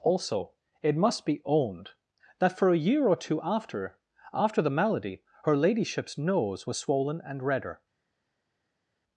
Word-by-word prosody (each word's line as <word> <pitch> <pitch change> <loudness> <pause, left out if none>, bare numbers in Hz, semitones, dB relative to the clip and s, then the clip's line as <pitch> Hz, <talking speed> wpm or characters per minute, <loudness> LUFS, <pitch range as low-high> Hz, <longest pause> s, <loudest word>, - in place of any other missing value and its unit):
Also, - - 0 0.3
it 150 0 +2
must 220 +6 +2
be 150 -2 -1
owned, 135 - 0 0.5
that 185 0 +3
for 190 -2 +5
a 170 - +5
year 240 - +3
or 175 - +6
two 155 -1 -3
after 160 - -4 0.3
after 215 +1 +1
the 145 -3 +1
malady, 125 - 0 0.2
her 150 -2 +4
ladyship's 180 +3 0
nose 145 - -1
was 120 - -3
swollen 145 +3 -1
and 135 -1 -9
redder. 135 -2 -2
155 Hz, 145 wpm, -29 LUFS, 135-190 Hz, 0.5 s, or